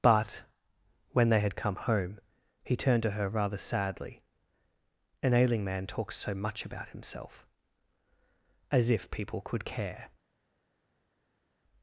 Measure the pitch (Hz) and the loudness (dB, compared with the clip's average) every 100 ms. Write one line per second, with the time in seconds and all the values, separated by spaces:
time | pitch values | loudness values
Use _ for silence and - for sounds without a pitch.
0 | 123 110 107 - - _ _ _ _ _ | 6 4 2 -10 -16 _ _ _ _ _
1 | _ 131 117 110 104 - 107 95 - 107 | _ 2 6 4 2 0 -2 -2 0 0
2 | 92 104 _ _ _ _ - 127 - 120 | 0 -8 _ _ _ _ -4 0 2 2
3 | 110 104 98 107 101 101 - 110 98 95 | 2 -2 -2 0 -2 -2 -2 0 -2 -4
4 | - - _ _ _ _ _ _ _ _ | -10 -12 _ _ _ _ _ _ _ _
5 | _ _ 131 123 123 113 98 95 98 - | _ _ 2 4 4 2 0 -2 -4 -6
6 | 107 - - 98 104 - 107 - - 101 | -6 -6 -6 -4 -4 -4 -8 -10 -10 -8
7 | - - - - _ _ _ _ _ _ | -8 -8 -12 -18 _ _ _ _ _ _
8 | _ _ _ _ _ _ _ 135 117 113 | _ _ _ _ _ _ _ 2 2 0
9 | - - 101 101 - 113 - - 98 - | 0 -8 -6 -8 -4 -6 -4 -6 -6 -8
10 | - _ _ _ _ _ _ _ _ _ | -16 _ _ _ _ _ _ _ _ _
11 | _ _ _ _ _ _ _ _ | _ _ _ _ _ _ _ _